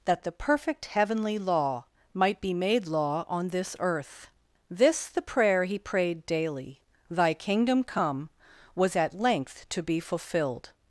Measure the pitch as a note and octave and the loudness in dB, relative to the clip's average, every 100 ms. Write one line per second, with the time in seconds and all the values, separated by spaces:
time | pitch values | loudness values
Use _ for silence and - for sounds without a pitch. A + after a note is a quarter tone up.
0 | - F3 - - - D4 - D4+ - G#3 | 0 0 -2 -6 0 0 0 -6 -2 0
1 | G#3 A3 G#3+ G#3+ F#3+ E3+ C#3 B2 - _ | 2 0 -2 -2 0 2 2 -2 -10 _
2 | _ F#3 F#3 G#3 F#3+ F3+ F#3+ A#3 F3 D#3 | _ 0 0 2 -2 0 2 0 0 0
3 | D3 D#3 - F3 F3+ F3+ F#3 - F#3 D#3+ | 0 -2 -4 -4 -2 -2 -4 -4 -2 -2
4 | C#3+ - - _ _ _ _ F3+ C4+ D#4+ | -6 -18 -20 _ _ _ _ 4 4 4
5 | - - - - G#3+ F#3 F3+ G3+ - F#3+ | -4 -6 -2 2 4 4 0 -4 -2 0
6 | F3 E3 - D#3+ D#3+ C#3 C3 C3+ _ _ | 0 -2 -2 -2 -2 -4 -10 -18 _ _
7 | _ F3 E3+ D#3+ - G#3 A#3+ C4 B3+ - | _ 2 2 2 0 2 4 2 0 0
8 | E3 C3+ D#3 _ _ - - - F#3 F3+ | 0 -2 -8 _ _ -20 -12 0 2 2
9 | D#3 F#3 B3 F#3 C3 - - F#3 E3 E3 | 0 0 0 0 -4 -12 -8 -6 -2 -2
10 | - E3+ - F3 C#3+ B2 - _ _ | -2 -6 -2 -2 -2 -4 -12 _ _